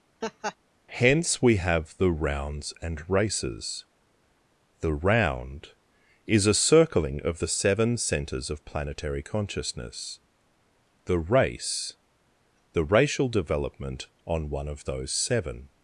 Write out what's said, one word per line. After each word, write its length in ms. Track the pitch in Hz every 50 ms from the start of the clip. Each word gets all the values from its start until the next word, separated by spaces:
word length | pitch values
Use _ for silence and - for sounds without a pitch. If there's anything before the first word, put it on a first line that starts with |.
| _ _ _ _ 226 214 _ _ - 208 - _ _ _ _ _ _ -
Hence 480 | - - 120 123 139 160 175 - - -
we 180 | - 123 113
have 380 | 92 80 92 85 82 78 - -
the 140 | - 95 92
Rounds 640 | 85 76 78 73 71 71 71 73 73 73 73 - - -
and 260 | - 85 82 76 78
Races. 800 | 85 95 98 107 107 - - - 65 57 52 - - - - - _ _ _ _ _ _ _ _ _ _ _ _ _ _ _ _ _ _ _
The 120 | - 82
Round 760 | 76 71 80 95 107 120 104 78 65 62 64 65 67 76 - - _ _ _ _ _ _ _ _ _ _ _
is 220 | - 107 107 95
a 60 | 107 101
circling 680 | - - - 156 160 160 - - 90 78 69 71 73
of 160 | - 78 82
the 100 | - 87
seven 480 | - - - - 98 98 104 113 117 120
centres 540 | 113 - - 90 76 71 - - 64 65 -
of 160 | 76 - _
planetary 560 | - - 78 73 71 71 - - 73 71 71
consciousness; 960 | 71 - - 107 104 98 - 80 - - - - 60 57 - - - - - _ _ _ _ _ _ _ _ _ _ _ _ _ _ _ _ _ _
the 140 | - 90 87
Race 720 | 80 85 117 131 113 67 60 - - - - - - - - _ _ _ _ _ _ _ _ _ _ _ _ _ _ _
the 120 | _ 87 80
racial 440 | 73 101 113 147 143 - - 143
development 800 | 123 113 104 82 - 78 73 71 64 _ - 69 67 65 65 - _ _ _ _
on 240 | - 82 80 78 73
one 180 | 71 69 71
of 160 | 73 73 71 -
those 260 | - 67 65 65 67
seven. 580 | - - - - 123 117 87 73 60 60 67 - _ _